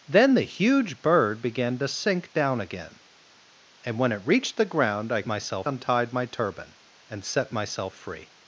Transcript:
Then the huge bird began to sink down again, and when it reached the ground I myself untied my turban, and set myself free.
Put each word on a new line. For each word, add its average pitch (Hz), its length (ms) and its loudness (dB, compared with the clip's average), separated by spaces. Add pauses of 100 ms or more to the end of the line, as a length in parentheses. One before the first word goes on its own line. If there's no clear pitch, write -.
Then 233 260 6
the 196 80 6
huge 208 600 0
bird 120 400 4
began 123 360 -2
to 135 100 -2
sink 180 460 -2
down 139 260 0
again, 87 400 -10 (840)
and 113 160 -4
when 123 120 2
it 104 100 -4
reached 185 360 0
the 226 80 2
ground 113 460 0
I 110 140 0
myself 104 440 -4
untied 120 500 -2
my 123 120 -2
turban, - 520 -6 (320)
and 104 160 -10
set - 260 -2
myself 104 440 -6
free. 82 360 -14 (160)